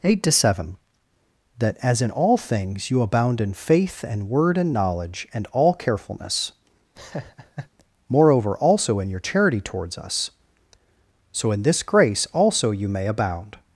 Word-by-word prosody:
Eight 200 +2 +2
to 160 - +2
seven. 95 - +3 0.8
That 110 -3 -1
as 125 -1 +2
in 120 - 0
all 175 - +3
things 100 - -5
you 130 -1 +2
abound 120 +2 0
in 100 -3 -3
faith 165 - 0
and 105 -3 -7
word 160 +8 +2
and 175 -4 0
knowledge 90 -4 -4
and 110 -3 -6
all 155 +8 +4
carefulness, 110 - -4 1.6
moreover 130 -8 +4
also 150 - +2
in 95 - -6
your 95 -1 -7
charity 190 - +1
towards 90 -3 -8
us: - - -3 1.0
so 110 +3 -1
in 105 -1 -3
this 160 +2 +2
grace 110 - +4
also 190 - +2
you 100 0 -4
may 95 -1 -4
abound. 105 -1 -4
115 Hz, 150 wpm, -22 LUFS, 100-160 Hz, 1.6 s, all